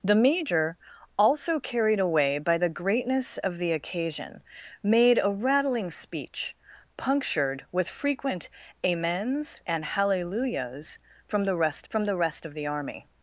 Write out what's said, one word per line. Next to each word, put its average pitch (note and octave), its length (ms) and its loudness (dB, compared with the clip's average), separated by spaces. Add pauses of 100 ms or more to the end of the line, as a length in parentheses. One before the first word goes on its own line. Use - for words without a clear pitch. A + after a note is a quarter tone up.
The G3+ 120 4
major, A3 600 2 (400)
also, D4 420 4
carried A3 400 0
away D3+ 400 2
by E3+ 180 2
the F3 120 2
greatness A#3 680 0
of F3 200 -2
the E3+ 160 0
occasion, D#3+ 680 -4 (400)
made A#3 400 6
a G#3 80 2
rattling A#3+ 640 0
speech, - 640 -6 (420)
punctured D#3+ 760 0
with F3+ 160 0
frequent C4+ 640 -4 (340)
amens F#3 840 -2
and D#3+ 180 -2
hallelujahs F3+ 1120 -2 (280)
from G3+ 180 0
the F#3+ 100 0
rest D#3+ 340 0
from G#3+ 180 -2
the G3+ 100 -2
rest E3 300 -2
of D3 100 -10
the D3 120 -6
army. C#3+ 400 -6 (160)